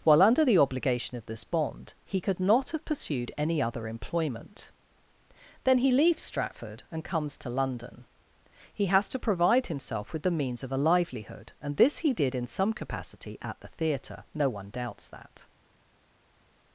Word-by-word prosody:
While 155 +3 +8
under 235 +10 +6
the 245 -10 +5
obligation 130 -4 +1
of 115 - -12
this 110 0 -3
bond 160 -4 -3
he 190 - -2
could 190 0 -2
not 220 +8 +3
have 315 0 -5
pursued 145 - +1
any 155 +1 0
other 115 -2 -3
employment. 120 - -5 0.9
Then 260 0 +5
he 260 +1 +3
leaves 315 +6 +4
Stratford - - -3
and 160 -1 -5
comes 150 -5 -1
to 120 - -6
London. 125 -1 -4 0.7
He 200 - 0
has 190 +2 +4
to 260 - -1
provide 220 +4 +3
himself 125 - -2
with 160 - -5
the 185 - +2
means 135 -6 -2
of 130 - -7
a 135 - -1
livelihood, 155 - 0
and 145 -1 -5
this 285 - +5
he 305 -5 +2
did 140 - 0
in 125 -1 -3
some 195 - +2
capacity - - -4
at - - -7
the - - -14
theater. 155 -5 -3
No 145 -3 +1
one 100 -4 -9
doubts 120 +1 -2
that. - - -14
155 Hz, 170 wpm, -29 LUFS, 125-195 Hz, 0.9 s, While